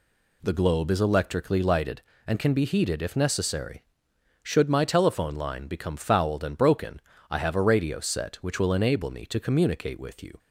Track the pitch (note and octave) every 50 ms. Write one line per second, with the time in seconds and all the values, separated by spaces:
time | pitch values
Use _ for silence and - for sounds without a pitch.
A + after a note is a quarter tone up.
0 | _ _ _ _ _ _ _ _ - F#2 F2 E2+ F2+ F#2 E2 D#2+ D#2+ D#2 F#2+ F#2
1 | G#2+ G#2 G#2 F#2+ F2+ - - F2+ - - G2 F#2+ F#2 F#2 F2 D#2+ D2+ C2 C#2 -
2 | _ _ _ _ _ - A2 G#2 - D3 C#3 C3+ C#3+ - - G3+ F3+ G2 D#2+ D2
3 | D#2+ F2 - C3+ C#3+ C#3 - - - - - D2+ B1+ - - - _ _ _ _
4 | _ _ _ _ _ _ _ _ _ - - D3+ D3 C#3+ C#3+ C#3 D#3 - - F3
5 | F#3+ E3+ - - E2+ D2+ D2 D2 D2 C#2 C2 B1+ C#2 C#2 - - - F2 D2+ -
6 | - - A2 F#2+ E2 D2+ D2+ D2 D#2 D2+ D2 - B2+ D3+ D#3+ - - G#1+ - -
7 | _ _ _ - _ _ D2+ D#2 D2+ E2 D#2+ G2 F#2+ G#2+ A2+ G#2+ E2+ D2+ B1 -
8 | - - - - A1+ - - - - F2+ - - G2 F#2 F#2 F#2 G#2+ A#2+ C#3 A#2
9 | D2+ C2+ B1+ A1+ - - - A2+ - - C3 D3+ F3+ B2+ D#2+ - - - B1+ -
10 | C2 - - - - - - - _ _